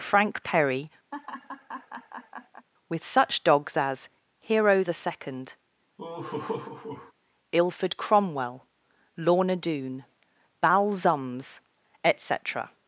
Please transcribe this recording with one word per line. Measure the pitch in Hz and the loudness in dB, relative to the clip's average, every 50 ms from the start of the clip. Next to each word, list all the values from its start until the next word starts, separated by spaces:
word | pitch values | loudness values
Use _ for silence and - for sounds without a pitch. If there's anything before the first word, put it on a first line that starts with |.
Frank | - - - 202 208 208 - - | -2 4 4 4 4 4 -2 -8
Perry, | _ - - 165 147 135 127 131 147 156 _ _ _ _ 285 294 - - 294 254 - _ 277 - _ _ 240 247 - _ - 240 - _ - - - _ - - - _ _ - _ _ _ _ _ | _ 0 2 4 4 4 2 -2 -4 -8 _ _ _ _ -14 -12 -12 -12 -14 -14 -14 _ -18 -18 _ _ -16 -16 -14 _ -18 -18 -16 _ -18 -18 -18 _ -20 -20 -20 _ _ -20 _ _ _ _ _
with | _ 165 165 - | _ -8 -6 -4
such | - - 254 262 - - - _ | 2 2 2 2 2 -2 0 _
dogs | 170 147 147 147 - - | 4 4 4 4 -2 -2
as | 160 139 135 135 - - - _ _ _ _ _ _ | 0 0 0 -4 -6 -10 -18 _ _ _ _ _ _
Hero | _ - 220 220 214 208 196 190 | _ 0 2 4 6 6 4 4
the | 190 175 165 | 2 0 -2
Second., | - - 175 - _ - 147 131 131 131 - - _ _ _ _ _ _ _ _ - 165 165 165 170 - - 156 147 - - - - - - - - - - - - - - _ _ _ _ _ _ _ _ | -2 -4 -6 -6 _ -12 -10 -10 -10 -10 -12 -14 _ _ _ _ _ _ _ _ -16 -14 -12 -12 -12 -10 -8 -8 -8 -6 -6 -8 -8 -8 -12 -16 -14 -14 -14 -14 -14 -18 -20 _ _ _ _ _ _ _ _
Ilford | - 170 175 180 170 - 190 180 - | 2 2 2 2 0 -4 -4 -4 -4
Cromwell, | - - - 214 208 202 185 151 139 127 120 123 127 _ _ _ _ _ _ _ _ _ _ _ | -6 0 4 4 4 4 2 -4 -4 -6 -6 -8 -14 _ _ _ _ _ _ _ _ _ _ _
Lorna | - 165 170 175 180 185 185 185 | -2 2 4 4 4 4 2 0
Doone, | 175 - 175 156 143 131 131 131 131 - _ _ _ _ _ _ _ _ _ _ _ | -2 -2 -4 -4 -4 -4 -8 -8 -10 -14 _ _ _ _ _ _ _ _ _ _ _
Bal | - 160 175 196 202 208 | 2 4 4 4 4 2
Zums, | 202 185 - 185 160 143 131 127 123 127 127 - - - _ _ _ _ _ _ _ _ - | -2 2 2 2 2 2 -2 -6 -6 -6 -6 -6 -8 -8 _ _ _ _ _ _ _ _ 0
et | 170 - - | 0 0 0
cetera. | - - 131 - _ - - 123 110 - _ _ _ | -2 -4 -4 -4 _ -6 -6 -6 -8 -10 _ _ _